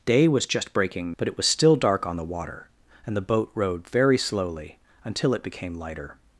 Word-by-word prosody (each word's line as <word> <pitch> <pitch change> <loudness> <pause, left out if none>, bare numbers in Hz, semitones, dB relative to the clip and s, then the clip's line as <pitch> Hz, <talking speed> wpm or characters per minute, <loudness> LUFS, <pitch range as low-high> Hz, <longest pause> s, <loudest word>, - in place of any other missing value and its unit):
Day 125 +7 +6
was 135 -6 +3
just 115 -4 -2
breaking 90 -3 -2
but - - -3
it - - -6
was - - 0
still 160 0 +7
dark 100 -7 +1
on 85 0 -5
the 80 - -7
water, 85 0 -10 0.4
and 110 -3 -6
the 100 - -1
boat 110 +3 -1
rowed 90 -5 -3
very 130 +1 +4
slowly 85 -9 -4 0.2
until - - -1
it - - -5
became 85 -2 -9
lighter. 80 -3 -11
95 Hz, 205 wpm, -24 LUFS, 85-120 Hz, 0.4 s, still